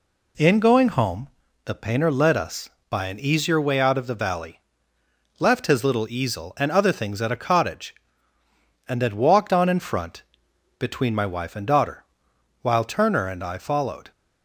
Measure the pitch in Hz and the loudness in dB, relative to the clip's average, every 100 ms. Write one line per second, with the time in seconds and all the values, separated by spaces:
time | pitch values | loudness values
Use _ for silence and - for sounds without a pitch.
0 | _ _ _ - 160 214 226 247 254 - | _ _ _ 2 4 6 6 6 4 2
1 | 104 90 135 _ _ _ - - - 120 | 0 -2 -10 _ _ _ -10 -8 -4 0
2 | 165 131 156 120 80 - - _ _ 107 | 0 2 2 2 -4 -10 -14 _ _ -6
3 | 95 101 139 156 147 160 143 135 131 135 | -6 -6 -2 -2 0 0 0 2 2 0
4 | 123 107 101 90 82 - _ _ _ _ | -4 -4 -2 -4 -8 -16 _ _ _ _
5 | _ _ _ _ 185 247 - 135 135 120 | _ _ _ _ 0 2 2 2 2 -2
6 | 110 123 131 80 82 - 143 180 196 - | -4 -4 -4 -6 -12 -4 0 2 2 0
7 | 107 101 113 120 - 175 107 - - _ | -4 -4 -4 -4 2 2 2 -6 -16 _
8 | _ _ _ _ _ _ _ _ - 120 | _ _ _ _ _ _ _ _ -6 -2
9 | 123 101 139 202 190 180 180 180 - 98 | -2 2 4 4 4 2 2 0 -2 -4
10 | 82 - _ _ _ _ _ _ 123 - | -4 -14 _ _ _ _ _ _ -8 -2
11 | 123 107 101 87 85 107 104 143 127 - | -2 0 -2 -4 -8 -8 0 0 0 -8
12 | _ _ _ _ _ _ 123 117 113 - | _ _ _ _ _ _ 0 0 0 0
13 | 220 165 95 92 90 92 - 147 131 73 | 0 0 -2 -6 -8 -8 -4 -2 -2 -8
14 | - _ _ _ | -16 _ _ _